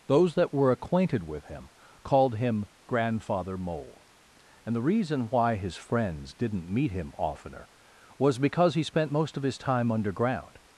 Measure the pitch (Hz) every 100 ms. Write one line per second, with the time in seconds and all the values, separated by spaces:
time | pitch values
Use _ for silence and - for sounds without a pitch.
0 | - 139 180 180 170 139 135 123 - 180
1 | 185 113 82 76 - 71 64 _ - -
2 | - 139 131 110 123 107 98 _ - 123
3 | 113 110 - 101 90 95 90 78 65 -
4 | - _ _ - - - - 117 131 226
5 | 165 143 113 127 117 107 95 - - 117
6 | 104 78 69 - 120 104 85 101 147 92
7 | 73 - 82 78 - 67 - _ - -
8 | - - 139 123 139 - 175 143 147 160
9 | 156 143 156 147 135 - - 127 117 110
10 | 104 87 120 110 - - _